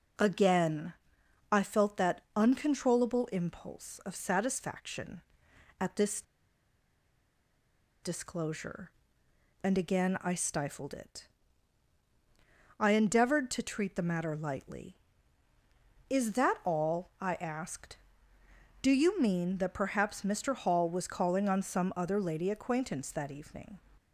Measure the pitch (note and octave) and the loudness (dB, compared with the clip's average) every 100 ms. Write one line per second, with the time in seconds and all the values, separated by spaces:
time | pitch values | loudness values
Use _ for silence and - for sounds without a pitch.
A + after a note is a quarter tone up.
0 | _ - G#3 E3+ G3 F3+ E3 D3+ E3+ - | _ 0 0 4 4 6 2 0 -8 -12
1 | _ _ _ _ _ G#3 F#3+ A3 G#3 - | _ _ _ _ _ 0 2 2 2 2
2 | F3+ - _ G#3 A3+ C4+ D4+ C#4 C4 A#3+ | 0 0 _ 2 4 4 0 0 2 2
3 | A#3+ B3 A#3+ F#3+ F3 - - - - - | 2 0 -2 -2 -4 -6 -16 -16 -16 -12
4 | - - - F#3 A#3+ - - - - - | -12 -10 0 0 0 -4 -8 -10 -12 -12
5 | - E3+ _ _ _ - - _ F#3 - | -10 -14 _ _ _ -20 -20 _ -4 0
6 | G#3 - _ _ _ _ _ _ _ _ | -2 -2 _ _ _ _ _ _ _ _
7 | _ _ _ _ _ _ _ _ _ _ | _ _ _ _ _ _ _ _ _ _
8 | - E3+ - E3+ D#3+ D#3+ - - F3+ _ | -8 -6 -6 -4 -4 -4 -8 -12 -16 _
9 | _ _ _ _ _ _ G3 F#3+ F3 F#3 | _ _ _ _ _ _ 2 2 2 2
10 | F#3 F#3+ F3+ F3+ - E3 C#3+ - C#3 - | 2 0 -2 -2 -2 -2 -4 -6 -10 -10
11 | - - - _ _ _ _ _ _ _ | -12 -18 -18 _ _ _ _ _ _ _
12 | _ _ _ _ _ _ _ - G#3+ G#3+ | _ _ _ _ _ _ _ 0 4 6
13 | G#3+ A#3 B3 D4+ B3+ - - - G3 - | 6 6 6 4 0 -6 -6 -4 -4 -2
14 | E3+ E3 D#3+ D3+ D3+ C3+ - B1 - - | -2 -2 -4 -4 -4 -6 -8 -14 -14 -18
15 | _ _ _ _ _ _ _ _ _ _ | _ _ _ _ _ _ _ _ _ _
16 | _ C4+ A3+ A3 D4 A4+ - D#3 D#3 E3+ | _ 0 2 2 2 2 -2 0 0 -2
17 | F3+ _ F#3+ E3+ E3+ D#3 E3+ - - - | -6 _ -6 -4 -6 -8 -10 -12 -16 -20
18 | _ _ _ _ - - - - C#3 C4+ | _ _ _ _ -20 -20 -20 -2 2 4
19 | E4 G#4 A#3 F3+ F3 F#3+ F#3 - F#3+ G#3 | 4 4 2 2 0 -2 -2 -2 -2 2
20 | G#3 - G3 G#3 - C4 F#3+ F3 E3+ F3+ | 0 0 -4 -2 -2 -2 2 2 2 -2
21 | - - F3+ F#3 G3+ F#3+ - F#3+ F3+ F3+ | -6 0 2 2 2 0 0 -2 -2 -2
22 | E3+ G3+ F3+ D#3 F#3 G#3 - B3 C4 C#3 | -2 -2 -2 -2 -2 -4 -2 -2 -2 -6
23 | - D#3+ C#3+ - - - - F#3+ _ - | -6 -6 -6 -10 -14 -16 -16 -18 _ -20
24 | _ | _